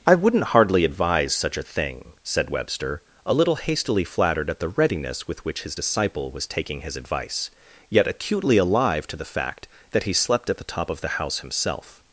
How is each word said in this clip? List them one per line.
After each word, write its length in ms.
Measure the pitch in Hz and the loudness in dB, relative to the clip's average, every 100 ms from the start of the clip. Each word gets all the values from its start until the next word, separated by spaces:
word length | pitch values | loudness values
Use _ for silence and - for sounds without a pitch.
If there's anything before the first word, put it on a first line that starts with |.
| - | 6
"I 80 | |
wouldn't 300 | 180 202 226 | 6 6 2
hardly 380 | - 117 104 92 | 4 6 6 4
advise 520 | 80 76 87 82 69 | 2 2 2 2 0
such 220 | - 78 - | -2 -2 -4
a 60 | |
thing," 500 | 69 - 73 64 - - | -4 -2 -2 -6 -16 -16
said 260 | - - - | -4 -2 -2
Webster, 540 | 67 64 - 67 76 _ _ | -4 -4 -6 -6 -8 _ _
a 120 | - | -2
little 220 | 131 170 156 | 2 2 0
hastily 460 | - 156 - 101 | -2 -2 0 0
flattered 460 | 85 - 90 78 76 | 0 2 2 2 -4
at 100 | 76 | -4
the 100 | 82 | -4
readiness 580 | - 156 90 65 64 - | 0 0 0 -4 -8 -8
with 180 | 82 | -6
which 160 | 80 - | -6 -6
his 140 | - | -8
disciple 580 | - - - 101 - 67 | -6 -4 0 0 -2 -6
was 160 | 65 - | -8 -4
taking 360 | - 80 71 | -4 -4 -8
his 120 | 67 69 | -8 -10
advice, 540 | 62 69 - - - _ - - _ | -4 -4 -4 -8 -10 _ -20 -20 _
yet 180 | 107 - | 4 4
acutely 500 | - - 208 147 107 | -2 -2 0 4 6
alive 520 | 90 110 127 78 - | 6 4 2 0 -4
to 80 | 80 | -12
the 80 | |
fact 420 | 76 - 65 - - - _ | -6 -4 -4 -8 -20 -20 _
that 140 | 110 | -2
he 80 | 101 | 0
slept 360 | 87 - 120 - | -2 2 0 0
at 80 | 95 | -4
the 80 | |
top 240 | - - 85 | -4 -6 -4
of 120 | 80 | -4
the 80 | 80 | -4
house 320 | - 71 - | -4 -4 -6
himself. 600 | 67 - 98 73 - - _ | -6 -4 -2 -4 -10 -20 _